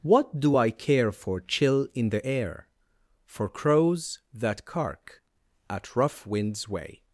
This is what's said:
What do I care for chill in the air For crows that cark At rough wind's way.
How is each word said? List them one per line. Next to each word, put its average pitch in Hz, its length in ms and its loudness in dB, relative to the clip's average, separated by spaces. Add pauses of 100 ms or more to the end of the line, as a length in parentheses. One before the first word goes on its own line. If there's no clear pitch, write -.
What 196 360 2
do 139 180 4
I 117 160 4
care 123 400 2
for 95 300 -6
chill 139 520 0
in 113 180 0
the 104 140 -2
air 127 440 -6 (600)
For 104 220 -6
crows 165 720 0 (140)
that 110 320 -4
cark - 580 -8 (480)
At - 240 -10
rough 131 320 0
wind's 104 420 -4
way. 87 340 -10 (100)